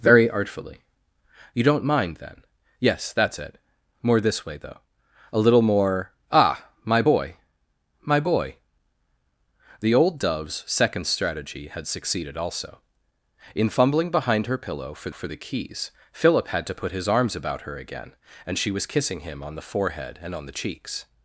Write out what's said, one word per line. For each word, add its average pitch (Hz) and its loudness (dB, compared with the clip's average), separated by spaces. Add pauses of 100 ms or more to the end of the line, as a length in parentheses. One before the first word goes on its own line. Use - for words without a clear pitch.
(very 117 8
artfully) - -6 (720)
"you 117 -2
don't 143 4
mind 117 0
then? - -18 (360)
Yes, - 0
that's 110 2
it; 71 -12 (420)
more 117 4
this 104 0
way, 73 -12
though, - -16 (520)
a 110 2
little 117 8
more 98 2 (200)
ah! 113 4 (160)
My 117 2
boy! 85 2 (640)
my 147 0
boy!" 127 -2 (1300)
The 110 2
old 156 4
dove's 80 -4
second 101 0
strategy 76 -4
had 78 -10
succeeded 80 -6
also. - -8 (760)
In 110 2
fumbling 147 2
behind 127 0
her 87 -4
pillow 73 -8
for - -10
for - -10
the 78 -8
keys, - -8 (220)
Philip 160 2
had 85 -2
to 95 -6
put 87 -6
his 92 -2
arms 117 2
about 73 -6
her 71 -12
again, 65 -12 (300)
and 90 -4
she 104 -2
was 98 -4
kissing 101 -4
him 73 -12
on 78 -10
the 78 -12
forehead 78 -4
and 87 -10
on 76 -10
the 69 -14
cheeks. - -8 (180)